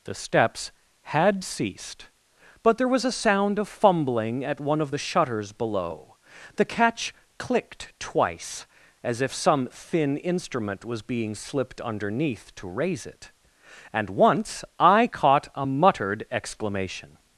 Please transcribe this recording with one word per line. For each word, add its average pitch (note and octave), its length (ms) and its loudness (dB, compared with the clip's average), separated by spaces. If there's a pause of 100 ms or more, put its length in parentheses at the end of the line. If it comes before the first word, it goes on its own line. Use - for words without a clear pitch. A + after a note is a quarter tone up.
The - 80 -10
steps - 580 2 (320)
had F#3 400 2
ceased, - 640 -8 (540)
but A3+ 140 4
there C4 100 2
was B3 180 2
a B3+ 60 0
sound G3+ 480 2
of G#3 80 -4
fumbling C3 760 2
at C#3+ 160 -4
one D3 220 0
of D3 120 -2
the C#3+ 80 -4
shutters A2 540 -2
below. F#2+ 640 -6 (400)
The G#3 80 2
catch - 480 -2 (260)
clicked - 600 -6
twice, - 680 -4 (360)
as A#2+ 180 -4
if C3 120 -2
some C#3 360 2
thin D3 500 -2
instrument A#2+ 680 -4
was A2+ 180 -6
being A2+ 320 -4
slipped - 460 -6
underneath G#2+ 760 -6
to F#2+ 120 -12
raise A#2+ 380 -6
it, - 260 -20 (600)
and G#2 180 -2
once F#3+ 540 2 (140)
I G3+ 280 6
caught D3 500 2
a C#3 120 -4
muttered C3+ 680 2
exclamation. G2 880 -6 (200)